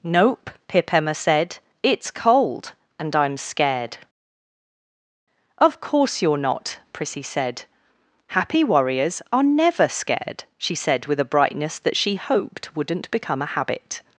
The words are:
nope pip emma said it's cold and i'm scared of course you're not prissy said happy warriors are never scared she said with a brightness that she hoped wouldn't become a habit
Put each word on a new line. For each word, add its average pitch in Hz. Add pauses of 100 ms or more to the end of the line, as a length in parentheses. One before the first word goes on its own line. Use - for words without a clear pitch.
nope 175 (180)
pip -
emma 156
said 160 (240)
it's -
cold 233 (240)
and 156
i'm 139
scared 131 (1600)
of 311
course -
you're 151
not - (120)
prissy -
said 127 (600)
happy 240
warriors 139 (100)
are 262
never 294
scared - (120)
she -
said 135
with 143
a 143
brightness 147
that -
she 202
hoped -
wouldn't 156
become 139
a 143
habit - (180)